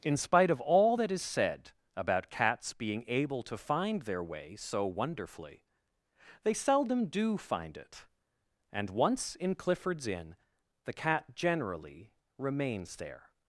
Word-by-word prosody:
In 145 -1 +2
spite 180 +4 +6
of 165 - +2
all 200 +9 +7
that 225 -4 0
is 185 - -1
said - - -1 0.2
about - - -1
cats - - +1
being 110 +1 -5
able 135 +1 -1
to 115 0 -9
find 190 - -1
their 90 -1 -4
way 85 - -11
so 100 - -3
wonderfully, 100 - -6 0.8
they 215 - +3
seldom 255 -2 +3
do 210 +5 0
find 80 - -5
it, - - -16 0.7
and 100 -1 -4
once 235 - +1
in 185 +2 -1
Clifford's 180 -7 -2
Inn 85 -3 -6 0.5
the - - -6
cat 155 -5 -1
generally 95 - -3 0.2
remains 135 -8 -3
there. - - -13
150 Hz, 140 wpm, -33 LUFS, -, 0.8 s, all